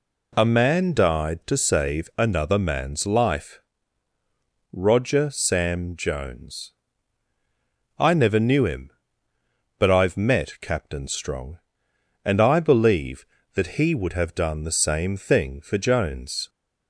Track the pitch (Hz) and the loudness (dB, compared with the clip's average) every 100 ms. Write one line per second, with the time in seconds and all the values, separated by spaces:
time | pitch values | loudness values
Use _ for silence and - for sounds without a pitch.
0 | _ _ _ - 113 117 127 170 185 135 | _ _ _ 0 2 4 2 2 0 2
1 | 90 80 78 82 - 139 - 85 71 76 | 2 2 -2 -6 -4 -4 0 0 0 -4
2 | - - 117 85 76 101 87 67 67 73 | -6 -2 0 0 0 0 0 -4 -6 -6
3 | 101 110 117 73 - - _ _ _ _ | 0 2 2 -2 -8 -20 _ _ _ _
4 | _ _ _ _ _ _ _ - 98 123 | _ _ _ _ _ _ _ -2 2 2
5 | 123 143 147 - - 92 87 87 87 85 | 2 -2 -2 -4 -2 0 0 -2 -6 -6
6 | - 71 67 60 - - - _ _ _ | -4 -4 -8 -12 -16 -18 -18 _ _ _
7 | _ _ _ _ _ _ _ _ _ - | _ _ _ _ _ _ _ _ _ 0
8 | 156 170 113 107 117 139 104 65 67 _ | 2 4 4 4 2 2 2 -2 -12 _
9 | _ _ _ _ _ _ _ _ 98 92 | _ _ _ _ _ _ _ _ 4 4
10 | 95 98 107 117 71 - - 78 _ 76 | 4 0 0 0 -2 -12 -8 -8 _ -10
11 | 67 - - 67 64 85 _ _ _ _ | -8 -8 -8 -8 -10 -16 _ _ _ _
12 | _ _ - 101 113 160 160 120 113 92 | _ _ -2 2 4 4 4 4 4 2
13 | 65 62 _ _ _ - 92 - 160 147 | -2 -12 _ _ _ -4 -4 0 0 0
14 | 90 87 85 - 80 78 80 - - 78 | -4 -2 -4 -2 -4 -4 -4 -2 0 0
15 | 90 98 - 127 67 71 - 101 123 123 | -2 -6 0 0 0 -10 -6 -4 0 0
16 | 85 65 62 - - _ _ _ | -2 -6 -10 -10 -10 _ _ _